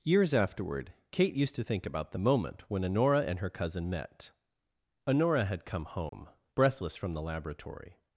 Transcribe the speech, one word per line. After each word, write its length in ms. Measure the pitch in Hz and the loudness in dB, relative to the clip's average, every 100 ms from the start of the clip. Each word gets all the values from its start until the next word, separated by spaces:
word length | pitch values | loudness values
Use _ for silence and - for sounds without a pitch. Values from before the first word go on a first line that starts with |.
Years 300 | 151 190 185 | 4 4 6
afterward, 600 | 135 95 - 90 69 64 - _ | 4 2 0 -4 -4 -8 -18 _
Kate 240 | - 185 | 0 2
used 180 | 135 139 | 2 -2
to 100 | - | -2
think 220 | 113 104 | -2 -2
about 260 | 87 78 78 | -2 -4 -4
the 60 | 90 | 0
moment 480 | 107 135 73 - - | 4 4 2 -8 -6
when 160 | 98 92 | -2 0
Honora 340 | 98 135 143 | 2 4 2
and 200 | 107 90 | 0 -2
her 100 | 90 | -4
cousin 400 | - 85 87 87 | -4 -6 -4 -4
met. 400 | 87 - _ - _ _ _ _ _ _ _ - | -4 -6 _ -20 _ _ _ _ _ _ _ 0
Honora 380 | 135 170 147 | 2 4 2
had 220 | 98 90 - | 0 -4 -4
come 180 | 87 | -6
home, 460 | 76 - 80 - - _ _ | -4 -6 -6 -8 -18 _ _
breathless 420 | - 131 - 87 - | 2 2 2 -8 -6
from 180 | 95 | -6
the 80 | 80 | -4
laboratory. 760 | 80 80 76 73 - - - _ _ | -4 -6 -6 -10 -12 -12 -16 _ _